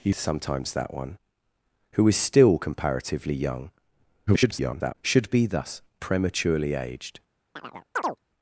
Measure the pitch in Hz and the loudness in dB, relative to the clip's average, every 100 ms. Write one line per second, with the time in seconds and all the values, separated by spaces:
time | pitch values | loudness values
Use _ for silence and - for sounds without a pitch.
0 | 101 95 - 76 - 67 65 67 64 73 | 0 -2 -2 -4 -4 -6 -4 -6 -6 -8
1 | 65 92 _ _ _ _ _ _ _ - | -10 -12 _ _ _ _ _ _ _ 4
2 | 107 101 - 139 123 82 - 71 73 65 | 4 4 2 6 8 6 -2 -4 -2 -4
3 | - 76 76 69 69 64 71 _ _ _ | -4 -6 -4 -2 -4 -6 -12 _ _ _
4 | _ _ - 98 117 - 65 64 64 - | _ _ 0 4 2 0 -6 -4 -6 -6
5 | - 131 113 123 113 80 - - _ _ | 2 2 4 0 2 -2 -6 -14 _ _
6 | - 92 92 - 87 80 73 71 62 64 | -2 0 0 0 0 0 0 -2 -4 -10
7 | - - _ _ _ - - - _ 440 | -14 -16 _ _ _ -16 -14 -18 _ -6
8 | 349 - _ _ | -6 -8 _ _